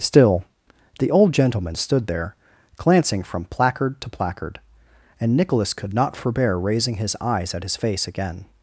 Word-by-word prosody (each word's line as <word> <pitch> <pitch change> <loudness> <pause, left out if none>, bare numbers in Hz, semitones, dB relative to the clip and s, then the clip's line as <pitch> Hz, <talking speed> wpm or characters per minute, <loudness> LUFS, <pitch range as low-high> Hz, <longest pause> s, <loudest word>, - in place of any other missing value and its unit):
Still, 105 -10 +6 0.5
the - - 0
old 195 +3 +7
gentleman 110 - +1
stood 130 +4 0
there, 85 -1 -5 0.4
glancing 155 - +3
from 85 0 -8
placard 130 +4 0
to 125 - -9
placard, 95 -5 -7 0.6
and 115 +2 +1
Nicholas 125 - +1
could 100 -1 -9
not 130 +5 +1
forbear 125 -5 0
raising 110 +4 -1
his 105 -2 -2
eyes 110 -7 -2
at 85 +3 -8
his 95 - -2
face 105 -6 -2
again. 95 +1 -7
110 Hz, 160 wpm, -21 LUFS, 95-130 Hz, 0.6 s, old